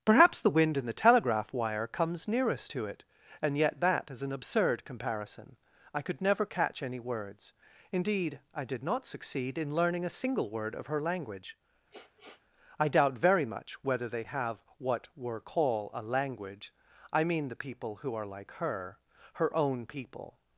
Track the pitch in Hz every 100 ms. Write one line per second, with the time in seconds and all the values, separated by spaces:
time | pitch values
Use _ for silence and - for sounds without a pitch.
0 | - 220 349 - 208 147 156 143 120 -
1 | 220 240 127 107 107 127 113 107 113 -
2 | 165 170 - 233 254 143 - 131 104 -
3 | - _ - - 151 143 151 - 175 151
4 | - 120 135 135 - 233 170 120 - 120
5 | 123 107 104 - 107 123 _ _ - 147
6 | - 147 190 202 202 - 160 - 131 123
7 | 117 113 101 98 - _ - - - 185
8 | 190 202 165 135 _ 160 127 127 139 240
9 | - - - 139 127 143 147 151 175 175
10 | 175 - 254 247 113 110 110 - 127 151
11 | 156 180 120 95 - - _ _ _ -
12 | - _ - - _ _ - - 151 156
13 | 139 123 170 190 123 104 - - 135 123
14 | 120 113 113 143 117 107 _ _ 131 117
15 | - - 120 113 - 170 147 110 104 123
16 | 110 127 139 113 98 101 - _ _ -
17 | - 156 165 165 139 117 143 117 117 104
18 | 139 110 104 98 101 - 165 104 92 -
19 | _ _ - - 160 - 143 127 113 139
20 | 123 - - _ _